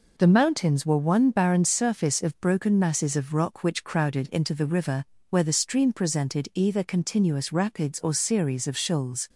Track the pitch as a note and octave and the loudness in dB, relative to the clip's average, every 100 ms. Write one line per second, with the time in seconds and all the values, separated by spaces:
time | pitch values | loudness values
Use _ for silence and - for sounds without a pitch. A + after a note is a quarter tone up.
0 | _ - F3 G#3 D4+ D4+ E3+ C#3+ D#3 D3+ | _ 2 6 8 6 2 0 0 2 0
1 | D3+ G3+ C4 A3 F3+ F3+ F3 - A#3+ G#3+ | 2 2 2 2 2 2 2 0 -2 0
2 | D#3 - E3+ - F3+ F#3+ G#3+ G3+ F3 D3+ | -2 -2 -4 -2 -2 0 2 2 2 0
3 | D3+ C#3+ C3+ D3+ F3 - F3 - - E3+ | -2 -2 -2 -2 -2 -2 -4 -4 -4 -2
4 | D3+ C3+ C3+ F3 D3+ D3 D3 F3 D#3+ C3+ | 0 -2 -4 -2 -2 -2 -2 -2 -2 -4
5 | - - _ F#3 D#3+ D3+ - C4 C4+ - | -6 -16 _ 0 0 -2 -2 0 0 0
6 | E3+ D3 C3+ D3 C#3+ - G3 G3+ F3+ F3+ | -2 -2 -2 -4 -4 -2 0 0 -2 -2
7 | E3 A3 F#3 C#3 - D#3+ G#3 - D3 - | 0 0 2 0 -2 -2 -2 -2 -6 -4
8 | E3 D3 - A3 D3+ B2+ D3 C3 - D#3+ | -4 -2 0 0 0 -2 -4 -4 -2 -2
9 | B2+ B2 - | -2 -6 -10